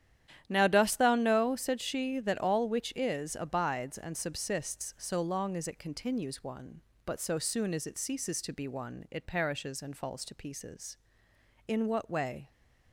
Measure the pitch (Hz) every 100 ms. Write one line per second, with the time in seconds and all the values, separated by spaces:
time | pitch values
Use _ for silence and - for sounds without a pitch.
0 | _ _ _ - - 190 196 202 214 -
1 | 247 240 226 220 233 262 - 254 - 269
2 | 262 262 208 185 180 208 233 233 - -
3 | 254 147 151 - 165 175 165 127 131 -
4 | 160 160 175 151 - 190 - - - -
5 | - 180 170 185 196 180 156 - 160 147
6 | 247 254 143 - 135 127 127 165 _ _
7 | - - - 160 - 233 208 160 - -
8 | - 269 - 165 - 151 139 131 120 123
9 | - 160 - 175 156 143 139 135 143 139
10 | 135 131 - - 147 139 71 - - -
11 | _ _ _ _ _ _ - 220 220 226
12 | - 170 131 143 139 _ _ _ _